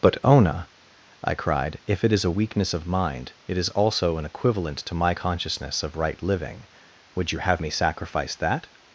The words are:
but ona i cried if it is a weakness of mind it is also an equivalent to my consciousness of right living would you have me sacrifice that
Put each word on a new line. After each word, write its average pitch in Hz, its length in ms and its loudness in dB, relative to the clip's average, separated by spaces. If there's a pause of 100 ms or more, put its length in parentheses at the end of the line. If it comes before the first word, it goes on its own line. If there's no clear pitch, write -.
but - 220 6
ona 98 440 6 (560)
i - 120 0
cried 76 500 -2
if 101 180 0
it 110 80 4
is 101 140 2
a 90 60 2
weakness 101 420 0
of 82 140 -4
mind 82 480 -2 (120)
it 90 120 -2
is 87 100 -2
also 98 480 2
an 78 80 -4
equivalent 87 540 -2
to - 160 -8
my 87 200 2
consciousness 87 720 -4
of 78 140 -6
right 80 260 -2
living 85 440 -4 (500)
would 87 160 -2
you 78 60 -4
have 90 220 0
me 78 120 -4
sacrifice 78 640 -2
that 98 320 -2 (260)